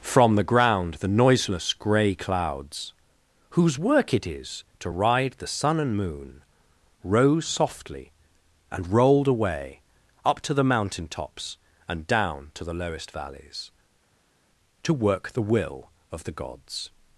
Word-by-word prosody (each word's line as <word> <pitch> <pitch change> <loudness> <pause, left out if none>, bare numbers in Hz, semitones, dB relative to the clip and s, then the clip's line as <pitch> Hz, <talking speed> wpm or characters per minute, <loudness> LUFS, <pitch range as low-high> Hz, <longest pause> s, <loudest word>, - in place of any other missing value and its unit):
From 120 -5 +5
the 105 - +3
ground 110 -9 +3
the 90 +6 -5
noiseless 105 - +4
grey 105 -2 +1
clouds, 80 -7 -5 0.6
whose 165 -5 +3
work 265 - +3
it - - +1
is 65 - -10
to - - -7
ride 120 +9 +1
the - - -11
sun 155 +2 0
and 130 -8 -1
moon, 70 -7 -7 0.6
rose 135 - +4
softly 155 - -4 0.6
and 90 -2 -7
rolled 135 +6 +5
away 90 - -1 0.4
up - - +2
to - - -3
the 140 -1 +2
mountain 100 - 0
tops - - -9 0.3
and 80 -3 -7
down 80 -11 -1
to - - -11
the 85 - -8
lowest 85 -2 -8
valleys, - - -12 1.1
to 165 - +2
work 105 -8 -1
the 125 - -3
will 110 +1 -2 0.2
of - - -11
the - - -9
gods. 70 -1 -10
105 Hz, 140 wpm, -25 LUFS, 85-130 Hz, 1.1 s, From